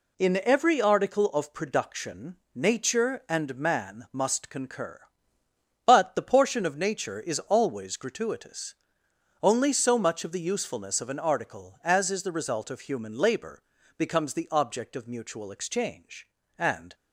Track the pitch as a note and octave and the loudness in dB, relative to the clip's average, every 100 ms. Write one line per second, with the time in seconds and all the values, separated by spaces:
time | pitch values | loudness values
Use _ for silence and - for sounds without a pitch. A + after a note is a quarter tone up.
0 | _ _ F#3 F#3 A#3 C4+ E4 D4+ G#3 G#3 | _ _ 2 2 4 4 4 4 4 4
1 | G3 G3+ G#3 D3 C#3+ - D3 C3+ - - | 2 0 2 0 -4 -10 -2 -2 -2 -10
2 | G#2+ F2+ C#3 F3+ _ A#2+ E3+ A#3 - A#3+ | -10 -10 -14 -16 _ 0 0 2 0 0
3 | B3 C4 - E3 D3 B2+ D#3 C#3+ G2 G#2+ | 0 -4 -4 -2 -2 -4 -2 -2 -4 -14
4 | A#2+ C3 C3 - - C3+ C3 - G#2 - | -12 -4 -2 -2 -6 -10 -10 -10 -10 -12
5 | _ _ _ _ _ _ _ _ - A#3+ | _ _ _ _ _ _ _ _ 8 8
6 | - - - C4 C4+ B3 E3+ C#3+ G3 A3 | 8 -4 4 4 4 0 -2 -2 -4 -4
7 | - G2 - D3+ - G#3+ G#3 G2+ F#2+ - | -8 -8 -6 -6 2 2 2 -2 -10 -8
8 | C3 - A3 - - - - _ _ _ | -10 -6 -6 -6 -10 -14 -16 _ _ _
9 | _ _ _ _ F3+ A#3 C#4+ C4 - A#3+ | _ _ _ _ 4 4 2 2 2 4
10 | E3+ E3 F3 F3+ E3 G3 - A#2+ G2 - | 2 0 -6 -4 -2 -2 -4 -8 -4 -6
11 | A#2+ C#3+ D#3 C3+ A2 G#2 F#2 _ E3 F#3+ | -4 -4 0 0 -2 -14 -18 _ 0 2
12 | F#3 F#3+ G3 E3+ - A2+ - B2+ - C3+ | 2 -4 -4 -4 -2 -4 -4 -12 -6 -6
13 | A2 A2 G#3 A3 D#2 C#2+ _ _ _ _ | -6 2 2 2 -6 -18 _ _ _ _
14 | D#3+ E3 D3+ - E3 D#3 B2+ A#2+ A2 C3+ | -2 0 -2 -6 0 0 0 -4 -8 -12
15 | A#2 A#2+ A2 A#2 G2+ G2 - A#3+ G#3+ E2+ | -10 -10 -10 -10 -10 -10 -6 -4 -4 -8
16 | _ - - _ _ - E3+ E2+ F2 - | _ -20 -20 _ _ -2 -2 -2 -10 -20
17 | _ | _